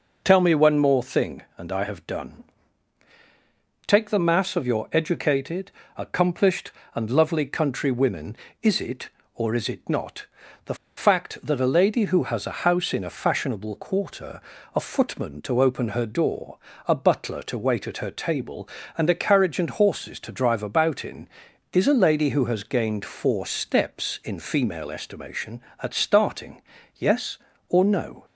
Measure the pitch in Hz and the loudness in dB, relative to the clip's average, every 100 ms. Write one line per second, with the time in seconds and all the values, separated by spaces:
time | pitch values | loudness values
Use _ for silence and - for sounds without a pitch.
0 | _ _ - 190 180 151 151 147 143 135 | _ _ 4 6 6 6 6 6 4 2
1 | - 151 98 69 - - 90 95 101 92 | 2 -2 -2 -6 -16 -14 -6 -4 -4 -6
2 | - 90 65 80 - _ _ _ _ _ | -6 -8 -8 -14 -20 _ _ _ _ _
3 | _ _ _ _ _ _ _ _ - 208 | _ _ _ _ _ _ _ _ 2 2
4 | 220 202 170 170 185 175 123 110 - 160 | 4 0 4 2 0 -2 0 -2 0 -2
5 | 156 160 - 139 135 175 190 - - - | 0 0 2 0 -2 -8 -8 -18 -18 -12
6 | 101 - 180 175 190 - - - - - | -8 2 0 4 2 2 -10 -20 -8 -6
7 | 110 139 156 156 147 - 147 120 143 123 | 0 2 2 0 -4 0 -2 0 -2 2
8 | 131 85 80 110 - _ - - 92 127 | 0 0 -10 -12 -20 _ 0 0 -4 -8
9 | - _ _ - 113 117 110 - - 143 | -12 _ _ -4 -2 0 -4 -8 -2 -2
10 | - - - _ - - - - _ - | -2 -12 -18 _ -20 -20 -10 -10 _ 2
11 | - 185 - - - 131 131 156 202 214 | 4 4 -2 -12 -4 0 2 4 4 2
12 | 185 175 127 113 - - 175 180 - 117 | 2 0 0 -4 -4 0 2 2 0 -4
13 | 87 - 175 139 143 104 107 101 - 190 | -4 -2 -2 0 -2 -4 -6 -8 -4 -2
14 | 175 - 71 - - - - - - - | -4 -10 -12 -14 -18 -20 -4 -4 -2 0
15 | 254 - 92 73 - 123 131 131 113 113 | 0 -2 -8 -6 -2 2 2 2 -4 -2
16 | 110 120 147 - - - - - - 147 | -4 0 -2 -2 -10 -16 -20 -8 -2 2
17 | - 151 - 78 - 117 120 120 - - | 2 2 -4 -8 -6 -4 -2 -2 -4 -8
18 | 107 - - 151 120 73 101 - - - | -8 -6 -4 -4 -4 -10 -12 -14 -12 -2
19 | 156 170 - 196 185 151 165 - 208 - | 0 0 4 4 4 0 -4 2 2 2
20 | - - - 95 127 113 104 160 160 - | -10 -12 -12 -2 0 0 0 2 0 -2
21 | 71 67 - - - _ _ 180 208 277 | -10 -12 -16 -20 -20 _ _ 2 4 4
22 | 175 156 147 135 117 110 - 123 110 107 | 4 4 2 2 0 -2 -2 -2 0 -2
23 | - - 139 104 87 - - 254 - - | -6 -2 0 0 -4 -8 0 0 0 -6
24 | - - - 92 - 151 117 82 73 78 | -8 -8 -8 -8 -2 0 0 -2 -8 -8
25 | - 82 69 - 113 120 - - 123 - | -10 -12 -10 -8 -8 -12 -16 -10 -6 -4
26 | - 208 196 - 71 - _ - _ _ | 2 4 4 -4 -16 -18 _ -20 _ _
27 | 135 240 - - _ _ _ 175 196 196 | 0 0 -2 -12 _ _ _ 4 4 2
28 | 73 - _ | -2 -12 _